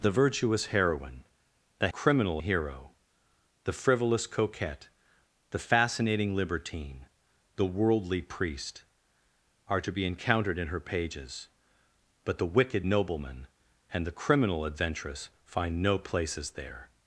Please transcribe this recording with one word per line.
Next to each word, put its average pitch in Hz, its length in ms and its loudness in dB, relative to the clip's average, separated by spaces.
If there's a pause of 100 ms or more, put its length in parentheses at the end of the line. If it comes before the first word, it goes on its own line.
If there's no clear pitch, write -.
The 107 80 4
virtuous 117 580 2
heroine, 73 580 0 (520)
the 95 120 2
criminal 98 540 2
hero, 78 540 -2 (720)
the - 100 -2
frivolous 117 540 2
coquette, 104 640 -4 (600)
the - 80 -6
fascinating 110 800 2
libertine, 80 720 -4 (500)
the 101 80 2
worldly 92 560 2
priest, - 640 -8 (840)
are 98 140 0
to 95 100 -4
be 95 140 -2
encountered 92 540 2
in 87 80 -2
her 85 120 -4
pages, 80 720 -6 (760)
but 95 140 -4
the 95 80 0
wicked 98 400 2
nobleman 82 640 -2 (460)
and 87 120 0
the 85 60 -4
criminal 101 540 2
adventuress 78 640 -6 (160)
find 85 360 -2
no 98 180 4
places 82 520 -4
there. 73 380 -14 (180)